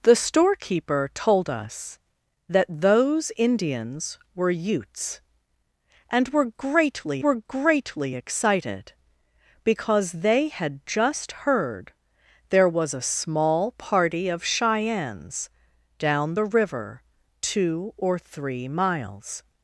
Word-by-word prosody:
The 235 +1 +10
storekeeper 185 - +1
told 195 -5 +3
us 110 -1 -8 0.5
that 185 +1 +4
those 225 - +3
Indians 160 - -1 0.2
were 180 0 0
Utes, 175 - -4 0.9
and 245 +1 +3
were 285 -5 +1
greatly 270 - 0
were 265 -7 +1
greatly 265 - 0
excited 125 - -1 0.7
because 215 -4 +2
they 220 - +2
had 145 - -7
just 245 - 0 0.2
heard 275 - 0 0.6
there 190 -1 +7
was 165 -3 -1
a 135 -2 -7
small 160 - +1
party 180 -4 0
of 170 -1 -3
Cheyennes 215 - -1 0.5
down 150 +1 0
the 215 +2 +1
river 135 - -1 0.4
two 185 +1 -1
or 185 -1 -1
three 135 -6 -8
miles. 150 - -3
185 Hz, 105 wpm, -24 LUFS, 150-225 Hz, 0.9 s, The